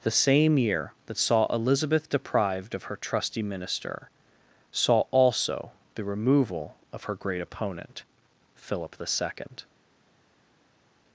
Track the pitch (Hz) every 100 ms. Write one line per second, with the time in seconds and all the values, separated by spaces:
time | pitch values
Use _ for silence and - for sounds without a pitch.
0 | 117 - - 143 156 147 113 85 73 _
1 | - 110 - 113 110 117 117 139 151 156
2 | - 139 - 120 101 95 101 98 - 101
3 | - 113 - 113 104 95 90 - 50 50
4 | - _ _ _ _ _ _ - - 113
5 | - 131 127 - - 73 - _ _ -
6 | 101 101 117 143 120 87 78 - _ -
7 | - 101 98 90 87 - 104 87 - -
8 | - _ _ _ _ _ - 95 80 -
9 | 85 - 85 - - 127 - _ _ _
10 | _ _ _ _ _ _ _ _ _ _
11 | _